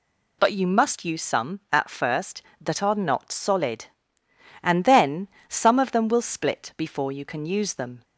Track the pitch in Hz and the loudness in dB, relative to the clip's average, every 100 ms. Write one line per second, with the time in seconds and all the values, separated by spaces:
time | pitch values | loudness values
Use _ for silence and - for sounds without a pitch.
0 | _ _ _ _ 202 202 180 196 285 - | _ _ _ _ 2 4 2 2 2 -2
1 | 165 160 - 123 123 196 _ 151 - - | -6 -8 -2 -2 -2 -10 _ -2 -2 -4
2 | 127 135 196 - _ _ 151 160 202 214 | 0 0 -4 -16 _ _ -6 -2 0 0
3 | 175 127 _ - - 190 135 113 - _ | 0 -2 _ -8 -2 0 0 -6 -14 _
4 | _ _ _ _ - - 175 175 185 262 | _ _ _ _ -20 -6 0 2 6 6
5 | 143 151 202 _ _ - 226 254 254 233 | 6 -2 -10 _ _ 2 2 4 2 0
6 | 220 233 - - 143 - - - 160 - | 2 0 -2 -4 -4 -4 -12 -8 -6 -4
7 | 135 139 139 156 151 202 202 - 123 123 | -6 -6 -10 -8 -4 -2 -4 -6 -10 -12
8 | _ | _